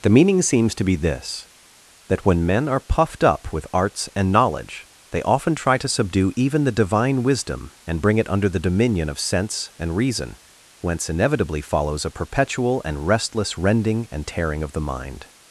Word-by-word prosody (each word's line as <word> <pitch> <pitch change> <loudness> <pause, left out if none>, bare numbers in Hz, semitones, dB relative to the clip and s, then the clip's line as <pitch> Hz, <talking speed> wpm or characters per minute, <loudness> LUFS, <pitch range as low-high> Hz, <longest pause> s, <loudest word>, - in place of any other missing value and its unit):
The 105 - +4
meaning 180 - +7
seems 115 -10 +3
to - - -2
be 95 -1 +2
this, 80 -6 -4 0.6
that - - -1
when 85 -3 +4
men 105 - +1
are 135 -1 +1
puffed 160 +3 0
up - - +3
with 80 -1 -6
arts 95 +3 -1
and 95 -1 +1
knowledge, - - +1 0.2
they - - -2
often 140 +6 +2
try 130 -3 +2
to 135 - -5
subdue 95 -6 +1
even 140 +5 +2
the 130 - +2
divine 115 +5 +2
wisdom 130 -3 -1
and 85 -1 -4
bring 105 +1 +3
it 115 - +1
under 100 +1 +1
the 95 +1 -2
dominion 95 -3 +1
of 70 - -9
sense - - -1
and 85 +1 -5
reason, 120 +3 -2 0.4
whence 85 -2 -3
inevitably 90 - 0
follows 75 0 -2
a - - -5
perpetual 130 -2 -1
and 75 -1 -6
restless 110 -1 0
rending 110 +4 +1
and 75 -1 -8
tearing 80 -2 -4
of 75 - -8
the 80 - -5
mind. 65 -2 -8
100 Hz, 185 wpm, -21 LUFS, 85-125 Hz, 0.6 s, meaning